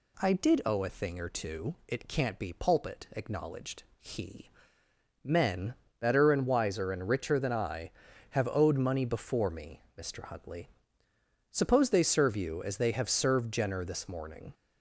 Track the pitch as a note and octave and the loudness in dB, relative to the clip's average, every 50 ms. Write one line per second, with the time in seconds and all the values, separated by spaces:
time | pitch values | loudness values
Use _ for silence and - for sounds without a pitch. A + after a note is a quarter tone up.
0 | _ _ _ - - F#3+ G3 F#3 - D#4 E4 C4+ - A2 G#2+ G2 F#2+ F2+ - - | _ _ _ 0 2 2 2 4 4 4 4 4 4 0 0 0 -2 -4 -4 -4
1 | G#2 F2 E2+ F2+ F2 E2+ - - - D#2+ D#2+ D#2+ F2 C3 F3 _ - - B2 A#2+ | -6 -6 -4 -6 -8 -6 -8 -8 -8 -6 -8 -6 -6 -6 -8 _ -8 -8 -8 -8
2 | - - - D#3 C3+ A2+ F#2+ - - F2 - _ - - F3 D3+ - F#2 - - | -8 -4 -2 -2 0 -2 -2 -6 -8 -10 -8 _ 2 2 2 2 2 -4 -12 -12
3 | - - - A2 - - G#2 E2+ E2 E2 - - - - - - - _ _ _ | -16 -12 -10 -10 -6 -6 -6 -6 -6 -8 -10 -10 -12 -12 -14 -14 -18 _ _ _
4 | - - - - F2+ - - - - _ _ - _ _ _ _ _ _ _ _ | -16 -12 -10 -10 -10 -10 -12 -18 -20 _ _ -20 _ _ _ _ _ _ _ _
5 | _ _ _ _ _ B2+ D#3 E3+ D3 A2 F2+ F#2 F2+ A#2 B2 - _ _ _ _ | _ _ _ _ _ 0 2 4 4 2 0 -2 -4 -6 -8 -10 _ _ _ _
6 | A#2 A#2 B2 C#3 D3 D3+ D3 C#3 C3 B2+ B2+ A#2+ A2+ G2+ G2 G#2+ F#2+ F#2 F#2+ F2+ | 0 2 4 6 6 6 6 4 2 2 2 2 2 0 0 -2 -2 -2 -2 -4
7 | F#2 F#2+ B2+ C3+ - - D3+ C#3 C3 B2+ A#2+ A2+ G2+ D#2 D#2+ E2 E2 - _ - | 0 0 0 0 2 0 0 0 2 0 0 -2 -2 -2 -4 -6 -8 -10 _ -20
8 | - - - - - - - C#3 B2 A#2 - D3 D#3 D#3 D3 C3+ B2+ B2+ C3+ C3+ | -20 -20 -20 -20 -20 -2 0 0 0 2 4 4 4 6 4 4 2 0 0 0
9 | C3 A#2+ A#2 - - - C#3 A#2+ G#2+ F#2 E2 D#2+ D2+ D#2+ D#2+ - _ _ _ - | 0 -2 -2 -6 -4 -2 0 0 0 0 -2 -6 -10 -12 -14 -18 _ _ _ -12
10 | F#2+ - - - - - E2+ E2 - - E2+ F2 E2+ - _ _ _ _ _ _ | -12 -12 -12 -12 -12 -12 -12 -12 -10 -10 -10 -10 -12 -14 _ _ _ _ _ _
11 | _ _ _ _ _ _ _ _ _ _ - - F#3+ - A#3+ C#4 C#4+ - - F3+ | _ _ _ _ _ _ _ _ _ _ -2 -2 2 4 6 6 6 6 4 4
12 | D#3+ - - D#3+ C#3+ B2+ G2+ G#2 F2+ D#2+ D#2+ F2 - G2+ G#2 - A#2+ A#2 - B2+ | 4 4 4 4 4 4 2 0 -4 -4 -4 -4 -4 -6 -2 0 0 0 2 0
13 | A#2 - - - - C3+ C3 C3 A#2 A2+ G#2+ - G#2+ G2+ F#2+ F#2 F2+ F2 F2 - | -2 0 0 2 2 4 2 2 0 0 -2 -2 0 0 -2 -4 -4 -4 -6 -8
14 | - - F#2 E2 D#2 D#2 D#2+ - - - - _ _ _ _ _ | -8 -8 -8 -8 -8 -10 -12 -14 -14 -16 -16 _ _ _ _ _